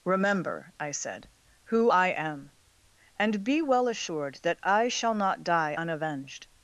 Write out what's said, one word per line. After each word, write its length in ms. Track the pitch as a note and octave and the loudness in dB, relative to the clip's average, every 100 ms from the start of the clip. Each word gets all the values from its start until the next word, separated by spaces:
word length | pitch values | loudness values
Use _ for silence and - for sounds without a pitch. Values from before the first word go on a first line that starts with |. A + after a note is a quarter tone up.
"Remember," 680 | F3+ F#3+ G3 G3+ D3+ D#2+ E3+ - | 0 2 2 2 -2 -6 -10 -10
I 100 | D3+ | -8
said, 400 | C#3+ A#2+ F#2 - _ _ _ | -6 -8 -10 -14 _ _ _
"who 260 | - A3+ A#3 | -2 2 4
I 200 | F3+ F#3 | 6 4
am; 440 | - D#3 D3 C#3 _ _ _ _ _ _ - | 0 -4 -6 -12 _ _ _ _ _ _ -2
and 240 | G#3+ G#3 | 0 0
be 180 | G3+ D4 | 0 0
well 280 | D4+ B3 B3 | 2 2 2
assured 500 | A3 - D#3 C#3 B2+ | -2 -6 -4 -6 -2
that 160 | E3+ E3+ | -2 -2
I 240 | F3+ G3+ A#3+ | 2 2 2
shall 260 | A#3 A#3 | 0 -2
not 300 | G#3+ G3 - | 0 0 0
die 320 | D#3+ E3+ D3+ | 0 2 2
unavenged. 760 | D3+ E3 D#3 D#3 C#3 C#3 - - _ | -2 -4 -2 -2 -4 -8 -16 -18 _